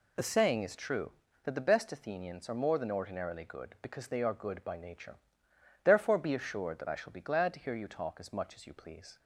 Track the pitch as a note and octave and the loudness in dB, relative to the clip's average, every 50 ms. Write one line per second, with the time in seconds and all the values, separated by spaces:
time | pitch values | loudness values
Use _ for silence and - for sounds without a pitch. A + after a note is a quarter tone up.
0 | _ _ _ - F#3 - - A3 A3 F3+ B2 A2 G2+ F2+ - - - - C#3 G#2+ | _ _ _ -4 -4 2 6 6 6 6 4 2 0 -4 -6 -10 -4 -2 0 0
1 | D#2+ - - _ _ _ _ _ _ D3 C3 C#3 C3 F3 G#3 A3+ A3 - D#3+ - | 0 -4 -10 _ _ _ _ _ _ -4 -4 0 6 6 6 6 4 -4 -10 -8
2 | - A2+ G2+ F#2 F#2 F2+ F2 F2+ - - A#2 A#2+ C3+ D3+ D#3+ D3+ B2+ G#2+ G2+ G2 | -8 -8 -6 -6 -6 -8 -8 -8 -6 -6 -4 0 2 4 4 2 2 0 0 -2
3 | F#2 F2+ F#2 F2+ F2+ F2 E2+ E2 E2 - - C2+ B1+ - - - - - - C#3 | -2 -2 -4 -4 -4 -4 -4 -6 -10 -10 -10 -10 -10 -12 -14 -14 -12 -10 -10 -10
4 | A#2+ - C3 B2 A#2+ A2+ G#2 - - G#2 F#2+ F2+ - G2 F2 E2+ F2 F2 E2+ - | -8 -4 -2 0 0 0 0 -2 -6 -6 -6 -6 -6 -8 -8 -8 -10 -12 -12 -12
5 | - - - - _ _ _ _ _ _ _ _ - - - _ _ F3 G3+ G#3 | -14 -16 -16 -18 _ _ _ _ _ _ _ _ -20 -20 -20 _ _ 8 8 8
6 | - - G#3+ F3 D3 D#3 C3+ B2+ - - - G#2 F#2 E2+ E2 - - - D2+ - | 8 4 4 4 4 2 0 0 -2 -4 -4 -2 -2 -2 -4 -4 -4 -4 -4 -4
7 | - - - F#2 - - D3 D#3+ F3+ F3+ F3 D3 - C#3 A#2+ A2+ G#2 F#2+ - - | -6 -12 -12 -10 -4 0 2 2 2 2 -2 -4 -6 -4 -4 -4 -6 -8 -6 -4
8 | F2 D#2+ - - F#2 - - G2 E2+ - - - - - - - - E2 D#2+ E2 | -6 -6 -6 -8 -14 -6 -4 -4 -4 -4 -8 -18 -16 -16 -16 -16 -14 -16 -16 -16
9 | - - - _ _ | -18 -20 -20 _ _